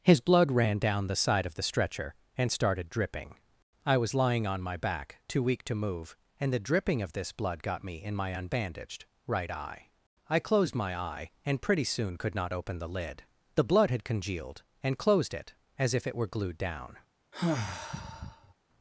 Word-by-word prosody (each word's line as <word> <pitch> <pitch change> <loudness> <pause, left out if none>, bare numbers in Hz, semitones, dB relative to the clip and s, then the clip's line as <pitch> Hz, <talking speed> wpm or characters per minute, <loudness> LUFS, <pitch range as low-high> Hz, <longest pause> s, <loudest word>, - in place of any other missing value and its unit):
His 175 -8 +9
blood 175 -1 +7
ran 115 -4 +4
down 100 -3 +1
the 100 - -1
side - - +4
of - - -6
the - - -5
stretcher - - -1 0.2
and 125 -2 +2
started 95 -6 +1
dripping. - - -4 0.5
I 135 -1 +6
was 120 +1 0
lying 120 -4 +3
on 95 -1 -2
my 90 -1 -4
back, - - -4
too 140 - +1
weak 125 0 +1
to 120 - -2
move, 95 -6 -4 0.2
and 140 -1 +1
the 125 - +2
dripping 160 - +2
of 100 - -6
this - - -4
blood - - -4
got - - -4
me 85 -5 -9
in 105 0 -5
my 95 -1 -2
unbandaged 95 +1 -5 0.2
right - - -1
eye. - - -9 0.4
I 160 +2 +4
closed 195 -6 +3
my 100 -7 -1
eye 85 -2 -6
and 140 -2 0
pretty 200 -8 +3
soon 105 -7 -1
could 110 - -3
not 90 -4 -2
open 90 0 -5
the 85 -1 -7
lid; 90 -2 -6 0.3
the - - +3
blood 205 +3 +6
had 125 -4 -1
congealed 100 -6 -4 0.2
and 135 -1 0
closed 195 +2 +4
it, - - -11 0.2
as 130 -2 +2
if 125 - 0
it - - -4
were 115 -1 -1
glued 95 -4 -4
down. - - -6
110 Hz, 190 wpm, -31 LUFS, 90-135 Hz, 0.5 s, His